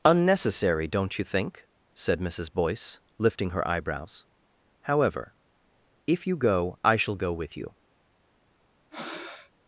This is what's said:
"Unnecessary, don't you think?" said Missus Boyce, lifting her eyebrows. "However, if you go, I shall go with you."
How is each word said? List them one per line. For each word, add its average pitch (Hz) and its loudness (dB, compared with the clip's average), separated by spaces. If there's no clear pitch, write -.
"Unnecessary, 156 4
don't 98 -2
you 98 -2
think?" - -4
said - 0
Missus 87 -4
Boyce, 87 -2
lifting 107 0
her 90 -2
eyebrows. 80 -4
"However, 143 0
if 170 0
you 185 0
go, 92 2
I 110 6
shall 107 -2
go 87 -2
with 82 -8
you." 55 -10